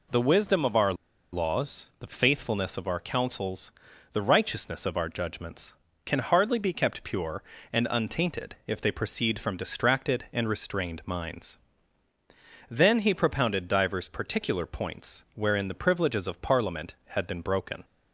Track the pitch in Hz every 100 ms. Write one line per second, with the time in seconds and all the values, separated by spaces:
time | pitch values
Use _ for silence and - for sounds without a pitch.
0 | _ 120 123 180 202 185 139 110 101 90
1 | _ _ _ 90 80 87 143 - - _
2 | - - 127 143 - 101 92 - 92 87
3 | - 131 127 - 95 92 - _ - -
4 | _ 107 101 175 220 - - 85 95 85
5 | 82 - 85 - 85 - - - _ _
6 | - 139 - 175 214 247 196 - 135 -
7 | - 101 80 80 - - - 117 117 117
8 | 110 - 175 - - - - 110 107 -
9 | 101 - 113 107 110 92 92 - 120 131
10 | - 123 - 120 113 104 - 98 87 82
11 | - 90 82 73 - - _ _ _ _
12 | _ _ _ _ - - - 120 185 233
13 | 208 180 156 139 120 98 90 98 95 92
14 | - - 104 113 - 95 82 - 92 -
15 | - - - - 104 104 98 90 - 175
16 | 160 113 90 87 - 131 101 80 80 -
17 | _ - 87 87 90 95 - - - _
18 | _